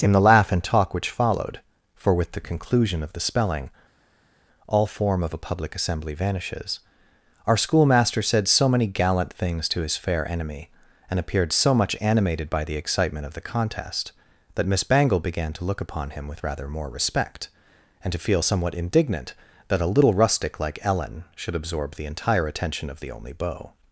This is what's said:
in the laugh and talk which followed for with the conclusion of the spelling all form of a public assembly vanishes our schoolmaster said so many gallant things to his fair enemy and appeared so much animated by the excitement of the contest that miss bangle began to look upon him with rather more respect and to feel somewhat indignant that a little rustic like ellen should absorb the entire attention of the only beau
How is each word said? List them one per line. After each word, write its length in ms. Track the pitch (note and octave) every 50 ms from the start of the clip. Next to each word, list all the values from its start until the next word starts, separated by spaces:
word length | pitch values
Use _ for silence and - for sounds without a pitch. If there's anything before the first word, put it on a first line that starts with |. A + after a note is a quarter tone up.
| -
in 100 | G2+ G2
the 80 | F#2+
laugh 300 | G2 A2 A2+ A2 G2 -
and 120 | F#2+ F2 -
talk 320 | - - G#2+ F#2+ - -
which 160 | F2+ - -
followed 480 | - - A#2+ A#2 G2+ - - - - - _ _ _ _ _ _ _
for 200 | _ - G#2 F2+
with 160 | F2 E2+ -
the 100 | - -
conclusion 600 | - - F2 D#2+ - - B2 B2 A#2 G2+ F#2 D#2+ D2+
of 100 | D#2 -
the 60 | -
spelling 500 | - - - B2 A2 F#2+ D#2+ D2 C2 - _ _ _ _ _ _ _ _ _ _ _ _ _ _ _ _ _ _ _ -
all 180 | G#2+ G#2 G#2+
form 380 | G#2 - - G#2+ G2+ F#2+ F2+ E2+
of 100 | D#2+ D#2+
a 100 | D#2 -
public 300 | - F2 F2 D#2+ D2+ -
assembly 400 | - - - E2+ D#2 D2+ D#2 D2+
vanishes 640 | D#2 F#2 G2+ G2 F2+ - - - - - - - - _ _ _ _ _ _ _ _ _ _ _ _ _ -
our 80 | A2+
schoolmaster 680 | G#2+ - - - D#3 D3+ C#3 B2+ B2 A#2 - - A2+
said 240 | G#2+ - - A2 G2+
so 220 | - - - C#3 C3
many 180 | B2+ B2 A#2
gallant 460 | G2+ F#2+ - F2+ F#2 F#2 F2+ F2 -
things 360 | - - F#2 F2 E2+ E2 D#2 -
to 100 | - F2+
his 160 | D#2+ D#2 -
fair 320 | - - F#2+ F2 D#2+ D2+ -
enemy 400 | E2+ E2+ D#2+ D2+ D2+ C#2+ - _ _ _ _ _ _ _ _ -
and 80 | F#2+ F#2
appeared 340 | E2+ - - G2 F2+ D#2
so 220 | - - - C#3 C3+
much 220 | A#2 G2+ - - -
animated 480 | G#2 G#2+ A2 A2 G2+ F2 E2 D#2+ D#2 D2
by 160 | - D#2 D#2
the 120 | D#2 D2+
excitement 500 | D2+ - - - - F#2 D#2+ D#2+ D#2 D2
of 80 | C#2 -
the 60 | E2
contest 720 | - - - A#2 A2+ G#2+ - - - C#2+ - - - - _ _ _ _ _ _ _ _ _
that 140 | - F2 F#2
miss 160 | G2 F#2 -
bangle 340 | _ C3 C#3 C#3+ C3 G#2 F2
began 340 | D#2+ F#2 D#2+ E2+ D#2+ D#2
to 120 | D2+ - F2
look 160 | F#2 G2 -
upon 300 | E2 - - D#2+ C#2+ C#2+
him 180 | - D2+ C#2+ D2
with 180 | D2+ - -
rather 240 | D2 C#2+ C2+ C#2 C#2+
more 220 | D2 D#2+ D2+ C2+
respect 580 | - - - - - C#3+ - - _ - - - _ _ _ _ _ _ _ _ _ _ -
and 80 | F#2
to 60 | F2 E2+
feel 240 | - - G2+ E2+
somewhat 340 | D#2+ - G#2 F#2 E2+ F2 -
indignant 600 | E2+ E2+ F2 - D#3+ D#3+ C3 F#2+ C#2+ B1+ - - _ _ _ _ _ _
that 140 | _ G2+ F2
a 100 | E2+ E2+
little 240 | G#2 C3+ D3 A#2+ F#2+
rustic 420 | F#2+ A2 G#2+ - - - D2+ -
like 260 | - D#2+ D2+ D2 - -
ellen 400 | G#2 F#2+ F2+ D2+ A1+ A1 D#2 E2 _ _
should 180 | - - - E2
absorb 440 | E2 D#2 E2 E2+ D#2 D2 C#2+ -
the 80 | - D2+
entire 420 | D2 D2+ - - A#2+ A2+ F#2 D#2+
attention 420 | D2+ - - - D#2+ - - - C#2+
of 100 | C2+ -
the 120 | D2+ C2
only 200 | A#1 A1 G#1+ B1+
beau 420 | C#2 - F2 F2 D2+ - - - _ _ _ _